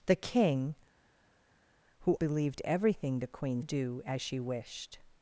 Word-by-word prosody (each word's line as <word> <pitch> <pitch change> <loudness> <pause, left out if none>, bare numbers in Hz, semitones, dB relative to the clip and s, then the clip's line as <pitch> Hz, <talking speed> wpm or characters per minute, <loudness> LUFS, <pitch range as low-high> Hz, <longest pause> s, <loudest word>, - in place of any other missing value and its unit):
The 185 - +7
king, 155 - +3 1.3
who 180 0 +4
believed 150 -4 0
everything 165 - +2
the 125 - -4
queen 125 -1 -3
do 130 -3 -3
as 130 0 -3
she 130 0 -3
wished. 125 -2 -7
140 Hz, 125 wpm, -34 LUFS, 130-160 Hz, 1.3 s, The